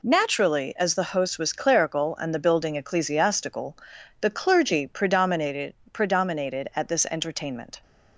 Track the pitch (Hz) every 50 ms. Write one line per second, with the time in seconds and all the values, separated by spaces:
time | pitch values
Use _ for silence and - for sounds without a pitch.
0 | - 214 311 370 427 - - - 208 170 151 143 135 - - - 180 175 - -
1 | 175 - - 185 185 185 - - 160 - - - - 277 262 208 165 151 - 147
2 | 147 156 - - 165 165 160 156 147 175 165 165 160 156 151 147 135 - 185 170
3 | 151 147 147 151 170 208 196 - - - - 117 123 135 - - - - - -
4 | - - _ _ - 208 208 - - 370 381 349 294 - 185 151 139 131 _ -
5 | 202 190 190 185 185 185 180 160 151 143 135 143 143 - - _ - - - -
6 | 214 185 190 185 190 185 165 151 139 139 135 131 135 - - 156 151 - 170 165
7 | - - 160 160 160 165 156 - 147 143 127 117 113 - - - _ _ _ _
8 | _ _ _